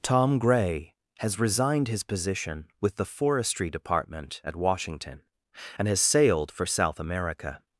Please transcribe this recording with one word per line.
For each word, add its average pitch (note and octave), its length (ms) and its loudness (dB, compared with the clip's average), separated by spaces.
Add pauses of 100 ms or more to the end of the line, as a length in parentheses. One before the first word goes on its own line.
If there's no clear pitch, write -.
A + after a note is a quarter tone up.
Tom C3 380 4
Gray G2+ 560 2 (240)
has G#2+ 220 -4
resigned B2+ 500 2
his G#2+ 140 -4
position E2+ 640 -4 (120)
with G2+ 160 0
the G2+ 80 -2
Forestry B2 680 0
Department D#2 760 -4
at D#2 100 -6
Washington, E2+ 680 -4 (560)
and G#2 100 0
has G2+ 140 2
sailed G2+ 500 4
for F#2 140 -4
South E2+ 340 0
America. E2 640 -6 (180)